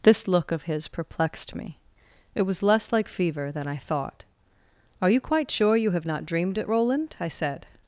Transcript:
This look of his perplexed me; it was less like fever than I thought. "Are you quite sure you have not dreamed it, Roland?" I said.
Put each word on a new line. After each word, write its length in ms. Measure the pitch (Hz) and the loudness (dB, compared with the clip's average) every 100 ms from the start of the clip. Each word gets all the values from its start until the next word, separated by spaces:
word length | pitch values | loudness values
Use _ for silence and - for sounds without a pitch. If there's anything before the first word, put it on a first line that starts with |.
This 240 | 214 226 - | 8 6 2
look 240 | 180 - | 0 0
of 120 | 160 | -6
his 240 | - 151 - | -4 -6 -6
perplexed 680 | - 160 - 160 - - | -8 -10 -2 -2 -2 -10
me; 240 | - - - _ _ _ _ _ | -10 -12 -14 _ _ _ _ _
it 80 | - | -2
was 180 | 190 185 | -2 2
less 300 | 202 220 - | 2 2 2
like 160 | 226 214 | -2 -2
fever 440 | - 175 151 143 | -2 -2 0 -6
than 160 | 147 147 | -4 -6
I 100 | 143 | -6
thought. 460 | - 147 135 _ - _ _ _ _ _ _ _ | -4 -4 -4 _ -20 _ _ _ _ _ _ _
"Are 80 | 185 | 2
you 100 | 247 | 2
quite 300 | - 320 302 | 2 0 0
sure 260 | - 214 | 2 4
you 160 | 226 220 | 4 2
have 140 | 175 | 0
not 200 | 160 151 | -2 -4
dreamed 340 | 156 165 180 190 | -2 -2 0 -2
it, 120 | - | 0
Roland?" 460 | 226 233 277 311 - | 0 2 0 -4 -6
I 80 | 170 | -6
said. 400 | - 147 139 - - | -4 -4 -6 -14 -20